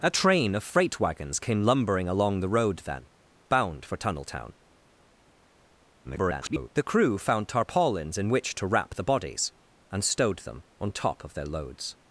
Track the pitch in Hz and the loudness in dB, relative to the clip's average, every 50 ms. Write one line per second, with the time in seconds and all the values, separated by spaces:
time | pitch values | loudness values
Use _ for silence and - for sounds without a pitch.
0 | - 175 - - - 190 190 175 127 101 95 104 - - - 180 185 - - - | 0 2 2 4 4 6 6 6 4 2 0 -2 -4 2 2 2 4 4 2 0
1 | 107 85 80 - 76 69 76 - - - 113 104 104 113 131 139 120 101 98 92 | 0 0 0 -4 -6 -6 -6 -4 -2 0 2 4 6 6 4 4 4 2 2 2
2 | 90 90 92 98 101 101 101 95 92 92 104 117 117 107 92 - - 82 71 65 | 2 2 2 4 4 4 4 0 0 2 2 4 2 2 0 -2 -6 -8 -8 -8
3 | 62 - _ _ _ _ _ _ _ _ 131 127 117 90 78 67 - - 95 - | -10 -18 _ _ _ _ _ _ _ _ 2 2 2 0 -4 -10 -8 -8 -8 -4
4 | - 110 87 71 69 - - 65 57 - - _ _ _ _ _ _ _ _ _ | -2 -4 -4 -4 -8 -10 -10 -12 -12 -12 -18 _ _ _ _ _ _ _ _ _
5 | _ _ _ _ _ _ _ _ _ _ _ _ _ _ _ _ _ _ _ _ | _ _ _ _ _ _ _ _ _ _ _ _ _ _ _ _ _ _ _ _
6 | _ 65 67 - 95 87 76 67 67 - - 69 62 - _ 147 147 - - 226 | _ -10 -2 0 0 0 0 -2 -4 -6 -6 -6 -6 -4 _ -4 -2 2 2 2
7 | 220 135 104 98 - - 120 107 107 - - 123 113 - - 180 175 147 107 87 | 4 4 2 0 0 0 0 0 -2 -2 -2 -2 -2 0 0 2 2 2 0 -2
8 | 76 78 80 101 98 104 123 127 - - - - 104 92 107 110 - - - - | -4 -6 -4 -2 0 2 0 0 0 -2 -6 -4 -2 0 0 0 0 -2 -8 -6
9 | 95 - 135 131 - - - - - - _ _ _ _ _ _ _ _ - 104 | 0 0 0 0 0 -6 -6 -4 -6 -6 _ _ _ _ _ _ _ _ -6 -4
10 | 101 - - - 131 107 90 - - 58 57 69 - _ _ _ 98 104 - - | -2 -2 0 2 0 0 0 -4 -8 -14 -14 -14 -18 _ _ _ -6 -6 -4 -2
11 | - 107 71 _ - 73 - 76 73 73 78 80 73 65 69 - - - - _ | -4 -4 -4 _ -12 -10 -8 -8 -6 -4 -4 -6 -6 -8 -10 -12 -12 -12 -12 _
12 | _ _ | _ _